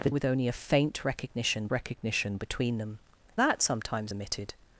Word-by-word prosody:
The 140 Hz, -, +3 dB
with 145 Hz, 0 st, 0 dB
only 130 Hz, -1 st, +3 dB
a -, -, +1 dB
faint 145 Hz, +4 st, +2 dB
recognition 120 Hz, -5 st, -1 dB
recognition 110 Hz, -5 st, -1 dB
between 120 Hz, +2 st, -2 dB
them; 110 Hz, 0 st, -7 dB, 0.4 s
that -, -, +4 dB
sometimes 110 Hz, -1 st, +1 dB
omitted. 100 Hz, 0 st, -5 dB
120 Hz, 150 wpm, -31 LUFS, 105-130 Hz, 0.4 s, that